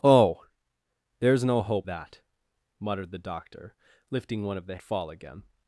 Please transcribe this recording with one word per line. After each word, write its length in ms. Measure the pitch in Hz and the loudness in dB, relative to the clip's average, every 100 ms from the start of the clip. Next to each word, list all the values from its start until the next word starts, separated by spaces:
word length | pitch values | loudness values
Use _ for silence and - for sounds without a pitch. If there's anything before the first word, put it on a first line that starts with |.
"Oh! 440 | 139 131 98 82 - _ _ _ _ _ _ _ | 8 8 6 2 -14 _ _ _ _ _ _ _
there's 260 | 120 131 | 2 2
no 160 | 127 120 | 2 0
hope 260 | 104 104 | 0 -4
that," 380 | 92 85 76 - _ _ _ _ _ _ | -4 -12 -14 -20 _ _ _ _ _ _
muttered 300 | 104 98 90 | -6 -6 -8
the 80 | 90 | -12
doctor, 580 | 95 85 - - 104 _ _ _ _ | -10 -12 -12 -20 -20 _ _ _ _
lifting 340 | 127 - 110 | -8 -6 -6
one 140 | 101 98 | -4 -6
of 80 | |
the 120 | 92 | -10
it 80 | 92 | -14
fall 260 | - 101 82 | -6 -6 -6
again. 360 | 80 69 80 - _ | -12 -16 -18 -20 _